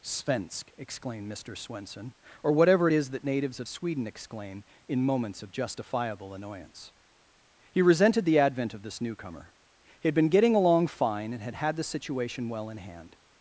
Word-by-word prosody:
"Svensk!" - - -4
exclaimed 110 -6 -10
Mister 105 -1 -11
Swenson, 100 +4 -12 0.3
or 150 - +2
whatever 170 +3 +6
it 165 - +5
is 150 -4 +1
that 135 +1 -8
natives 135 -2 -2
of 125 - -9
Sweden 160 -8 -5
exclaim 100 -2 -12 0.2
in 130 -3 -1
moments 120 -8 -2
of 105 - -14
justifiable 100 0 -6
annoyance. 95 -10 -15 0.8
He 185 - +2
resented 195 +4 +6
the 160 -2 +6
advent 130 -5 +2
of 105 - -14
this 110 -1 -10
newcomer. 110 -7 -10 0.4
He - - -4
had 155 - +2
been 160 -1 +5
getting 220 +6 +6
along 170 -4 +5
fine 110 -2 -3
and 120 - -9
had 120 +3 -9
had 155 +1 -2
the 160 - -3
situation 125 -6 -5
well 110 -1 -7
in 110 - -12
hand. 85 -4 -17
125 Hz, 175 wpm, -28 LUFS, 105-155 Hz, 0.8 s, whatever